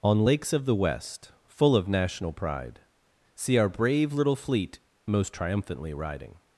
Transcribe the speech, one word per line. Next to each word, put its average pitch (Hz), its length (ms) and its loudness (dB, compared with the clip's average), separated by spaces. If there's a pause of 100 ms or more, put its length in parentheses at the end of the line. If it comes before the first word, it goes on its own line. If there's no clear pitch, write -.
On 107 220 4
lakes 147 300 2
of 139 100 -2
the 127 100 2
west, 87 580 -4 (140)
full 147 300 4
of 92 100 4
national 92 460 -2
pride, 67 480 -8 (540)
See 127 240 0
our 107 100 4
brave 143 460 0
little 143 240 2
fleet 110 420 -4 (280)
most 104 260 0
triumphantly 85 600 -4
riding! 73 460 -8 (180)